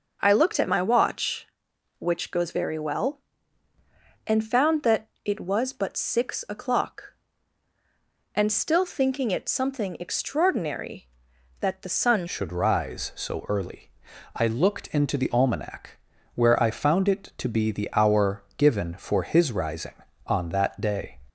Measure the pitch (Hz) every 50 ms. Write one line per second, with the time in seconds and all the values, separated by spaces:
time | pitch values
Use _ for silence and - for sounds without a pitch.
0 | _ _ _ _ - 202 208 226 311 381 - - - - 190 185 185 196 240 220
1 | - - - - - - - - - _ _ _ _ _ _ _ _ _ _ _
2 | - 175 170 170 - - - 175 175 170 - 180 170 160 156 156 151 151 147 156
3 | 180 277 311 _ _ _ _ _ _ _ _ _ _ _ _ _ _ _ _ _
4 | _ - _ _ _ - 220 220 220 220 - 247 285 311 320 302 - 233 226 -
5 | - _ _ _ _ 208 202 196 180 175 196 214 262 262 - _ 202 - - -
6 | - - - 240 254 262 - - - - 208 220 - - 247 196 - - _ -
7 | - - _ _ _ _ _ _ _ _ _ _ _ _ _ _ _ _ _ _
8 | _ _ _ _ _ _ _ 208 208 220 - - - - 311 359 370 359 - -
9 | 269 262 262 285 262 226 185 - - - - - 262 269 262 - 214 190 175 -
10 | 175 - - - - - - 294 339 381 311 226 165 151 123 - - - - 185
11 | _ _ _ _ _ _ _ _ _ _ _ _ - 190 190 _ - 185 - -
12 | - 247 233 196 170 170 - - 98 80 87 87 92 110 101 87 76 67 - -
13 | - - - - - - 95 82 - - 104 101 90 - - - - _ _ _
14 | - - - - - - - - 117 117 113 120 160 202 202 - - - - 147
15 | 147 143 - 131 131 - - 120 131 127 95 78 - - - - - - - _
16 | _ _ _ _ _ _ _ - 120 117 120 - 117 113 - - - 147 165 190
17 | 190 202 190 - - - _ - - 127 107 113 110 110 104 - 104 - - -
18 | 107 107 107 104 104 98 98 - _ _ _ - 147 147 120 104 87 85 85 -
19 | - - - 98 87 - - 165 170 139 110 98 82 78 76 80 - - - -
20 | - _ _ _ - - 110 92 87 85 87 98 98 - - - 104 104 104 98
21 | - - - - - -